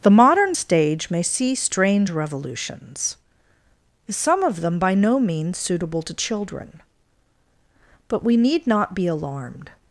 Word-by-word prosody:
The 205 - +6
modern 330 - +7
Stage 160 - 0
may 170 0 -1
see 255 +9 0
strange 200 -4 +2
revolutions, 155 -3 -6 0.9
some 330 - +1
of 220 - -1
them 170 +1 -2
by 190 0 +2
no 220 +7 +3
means 170 -6 -2
suitable 170 -2 -3
to - - -10
children 205 -3 -6 1.3
but - - -3
we 235 0 +3
need 290 +8 +2
not 210 -5 0
be 185 -2 -1
alarmed. 140 -5 -7
190 Hz, 135 wpm, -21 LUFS, 165-235 Hz, 1.3 s, modern